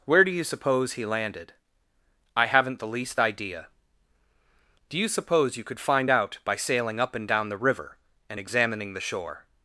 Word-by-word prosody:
"Where 165 +7 +9
do 190 - -1
you 175 -2 -2
suppose 130 -4 0
he 120 - -6
landed?" 110 -5 -4 0.8
"I 120 0 +5
haven't 130 0 +4
the 110 - -7
least 120 +3 -2
idea." 105 -4 -1 1.2
"Do 155 - -6
you 220 +3 +2
suppose 160 - +1
you 115 - -9
could - - -10
find 135 -2 +2
out 130 -1 +3
by - - 0
sailing 115 -2 -1
up 125 -1 -1
and 110 -3 -7
down 110 0 +1
the 100 - -6
river, 130 0 -1 0.3
and 105 -1 -8
examining 105 0 0
the - - -7
shore?" - - -7
120 Hz, 180 wpm, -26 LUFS, 110-135 Hz, 1.2 s, Where